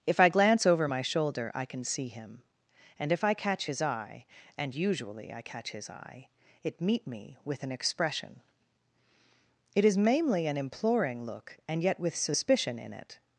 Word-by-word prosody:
If 175 - 0
I 180 -1 +11
glance 200 +5 +5
over 170 -4 +5
my 130 -2 -2
shoulder 135 -5 -1
I 130 - -4
can 130 -1 -9
see 130 +1 -3
him. 115 0 -15 0.6
And 150 +3 -3
if 175 - +1
I 210 0 +4
catch 200 -5 -2
his 145 -2 -5
eye 110 - -4 0.3
and 145 -3 -5
usually 150 - -4
I 115 - -10
catch 115 0 -9
his 105 -2 -11
eye 130 +2 -16 0.4
it 160 +1 -6
meet 215 +6 0
me 120 0 -12
with 145 -2 -6
an 135 -1 -7
expression. 130 - -2 1.3
It 205 +1 +5
is 205 -2 +6
mainly 225 - +3
an 145 -1 -2
imploring 140 - -1
look 115 -2 -12
and 160 +2 -3
yet 190 0 +1
with 170 -2 -2
suspicion 150 - +1
in 110 - -12
it. 100 - -16
145 Hz, 180 wpm, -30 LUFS, 125-190 Hz, 1.3 s, I